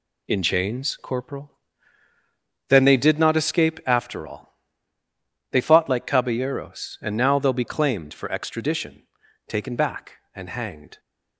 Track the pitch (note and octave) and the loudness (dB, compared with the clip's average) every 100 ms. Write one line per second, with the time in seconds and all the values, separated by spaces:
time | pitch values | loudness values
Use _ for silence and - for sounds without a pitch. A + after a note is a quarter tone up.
0 | _ _ - G2+ F2+ F#2 F#2+ B2 C3+ - | _ _ -4 -2 0 0 -2 -4 -8 -10
1 | - B2+ - C#3 C#3+ _ _ _ _ _ | -6 -6 -6 -12 -12 _ _ _ _ _
2 | _ _ _ _ _ _ _ C3+ C3+ C3+ | _ _ _ _ _ _ _ 6 8 6
3 | D3 D3 D#3+ D#3 - - D#3+ D#3 - A#2+ | 4 4 2 2 0 0 0 0 -2 -2
4 | - F2+ D2+ C#2 - _ _ _ _ _ | -2 -10 -10 -14 -18 _ _ _ _ _
5 | _ _ _ _ _ C3 - D#3+ D#3+ B2 | _ _ _ _ _ -2 6 4 6 -4
6 | - C3+ B2 A#2 C3 B2 D#2+ - - - | 2 0 0 -2 -2 -4 -8 -12 -16 -8
7 | A2 G#2+ C3 C#3+ C3+ B2 A#2+ - D3 G#2 | -6 0 2 2 2 0 -4 0 0 0
8 | D2+ - - F#2+ - A#2 A#2+ D#3+ - - | -6 -10 -6 -6 -6 -4 -4 -4 -8 -16
9 | _ _ _ _ - G#2+ B2 B2 D3 - | _ _ _ _ -6 -6 -4 -4 -4 -4
10 | - - _ - F2+ B2 A2 D#2 D2+ - | -16 -20 _ -14 -10 -8 -8 -10 -18 -20
11 | _ _ _ | _ _ _